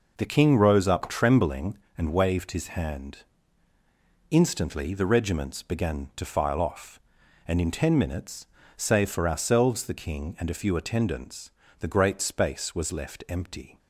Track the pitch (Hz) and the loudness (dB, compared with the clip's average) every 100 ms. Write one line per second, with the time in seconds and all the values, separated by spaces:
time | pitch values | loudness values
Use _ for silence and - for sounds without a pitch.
0 | _ - 104 - 151 127 104 101 95 90 | _ -8 -2 4 6 8 8 6 4 0
1 | - - 120 127 85 67 85 - _ - | 0 0 4 6 4 0 -6 -8 _ -6
2 | 80 87 95 92 - 90 - - 80 69 | -2 2 2 0 -4 -8 -6 -6 -6 -6
3 | 69 - _ _ _ _ _ _ _ _ | -12 -18 _ _ _ _ _ _ _ _
4 | _ _ _ 156 175 - 78 78 71 95 | _ _ _ 2 2 0 -4 -4 -6 -2
5 | 92 117 104 82 69 - - 82 87 76 | 2 2 2 -2 -4 -10 -10 -4 -2 -4
6 | 69 - - - 73 73 80 - - - | -8 -10 -4 -2 0 0 -4 -6 -20 -20
7 | _ _ _ _ - 85 85 - 160 160 | _ _ _ _ -4 0 0 0 2 2
8 | 73 78 - - - _ _ - - 107 | 0 -4 -12 -18 -20 _ _ -12 0 2
9 | 98 - 85 78 - 120 127 110 - - | 2 0 -2 -2 2 4 4 0 -8 -8
10 | - 76 76 - 82 78 101 85 - 113 | -8 -8 -8 -6 -6 -4 -2 -2 -2 -2
11 | 110 65 - - - _ _ _ 82 101 | -2 -4 -10 -16 -20 _ _ _ -2 2
12 | 95 95 - - 85 - - 87 78 80 | 2 0 -8 -2 -2 -2 -8 -6 -6 -6
13 | 69 - - 87 90 73 67 _ | -10 -14 -8 -8 -8 -14 -18 _